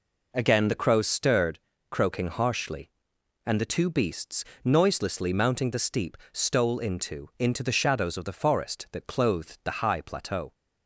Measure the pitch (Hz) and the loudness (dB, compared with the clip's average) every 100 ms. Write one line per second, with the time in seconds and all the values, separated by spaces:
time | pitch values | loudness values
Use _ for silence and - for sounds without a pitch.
0 | _ _ _ 131 117 110 107 113 - 113 | _ _ _ -2 4 4 4 2 4 4
1 | 107 - 143 110 82 78 _ _ _ - | 2 0 2 4 2 -2 _ _ _ 0
2 | 98 - 90 - 120 117 - 73 - _ | 0 0 -6 -2 -2 -2 -6 -10 -12 _
3 | _ _ _ _ - 110 110 - 175 160 | _ _ _ _ -2 -2 0 0 0 0
4 | 90 - - - - - 123 147 196 - | -2 -4 -8 -8 -8 -4 2 4 4 2
5 | 98 - 90 92 117 127 127 113 - - | -2 -2 -2 2 0 0 -2 -2 -2 -2
6 | 85 - - - - 135 117 120 117 90 | -4 -8 -14 -6 0 2 2 0 -2 -4
7 | - 71 71 _ 123 123 131 - 147 131 | -6 -10 -12 _ 0 0 0 2 2 2
8 | 87 92 90 - 151 117 - - - 85 | 0 -2 -6 -2 0 0 -2 -10 -8 -10
9 | - - 120 90 78 - - - 110 85 | -6 0 2 2 -4 -8 -8 -2 -2 -2
10 | - 69 - 95 69 _ _ _ | -4 -12 -6 -6 -6 _ _ _